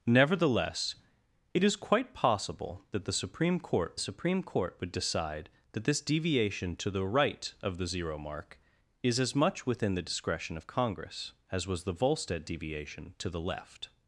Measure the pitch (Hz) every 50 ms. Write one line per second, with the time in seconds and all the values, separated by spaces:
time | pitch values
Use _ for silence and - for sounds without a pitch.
0 | _ 120 120 127 139 143 196 170 170 135 117 95 82 85 - - - - - -
1 | - _ _ _ _ _ _ _ _ _ _ 175 185 208 202 - - - 208 226
2 | 269 - - - - 127 110 98 - - 80 - - - 92 92 - _ - 101
3 | 95 - 98 - - 95 - - 160 175 180 170 - - - 104 85 - - -
4 | - - 98 - - 170 185 - - - - 123 92 85 - - 101 87 - 92
5 | - - - 95 82 78 76 78 76 - _ _ _ _ - 113 107 - 147 -
6 | - - 151 160 156 175 147 123 110 101 - - 95 90 82 - - 104 92 98
7 | 95 95 107 139 147 113 - - - - - _ - 101 90 85 92 87 92 90
8 | 85 80 76 76 76 76 76 73 - _ - - _ _ _ _ _ _ _ _
9 | - 123 117 123 131 120 - 139 151 190 190 - - 131 117 - 117 101 95 90
10 | 82 - - - - 98 85 78 - - 82 80 - - - 131 123 117 90 -
11 | - - - - - - - _ _ _ 92 92 87 98 95 85 - 98 87 -
12 | 131 135 156 156 - - 90 82 76 - 85 78 80 78 76 76 76 - - -
13 | 76 82 - _ - 92 82 85 82 90 82 - - - - - - - _ _
14 | _